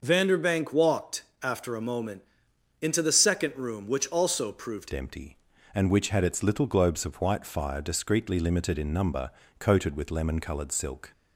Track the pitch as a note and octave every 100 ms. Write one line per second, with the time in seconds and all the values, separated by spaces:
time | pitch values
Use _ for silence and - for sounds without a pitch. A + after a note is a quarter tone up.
0 | B2 F3+ F#3+ F#3 E3+ E3 D3+ C#3+ D#3+ C3
1 | - - - _ C3+ A#2 - A2+ A#2 A#2+
2 | A2 F#2+ _ _ _ _ _ _ D#3 D#3
3 | D#3+ - G#3+ F#3 D3+ C3+ B2 G#2+ G2+ C3+
4 | - E3+ F3 - A2 - - G#2 - C#2
5 | C2+ D#2+ C#2+ - _ _ _ G2+ F#2+ G2+
6 | - G#2 F2+ - F#2+ - C#3+ G2 F2 D#2
7 | - - F#2 G#2 - E2 C#2+ C#2 D2+ E2+
8 | - G#2 A2 F2+ E2 F2 E2 D#2 D2 E2+
9 | F#2+ C2+ B1+ _ _ _ - G2 - C#2+
10 | C#2+ D#2+ D#2+ D#2+ - D2 C#2+ - D2 C2
11 | - _ _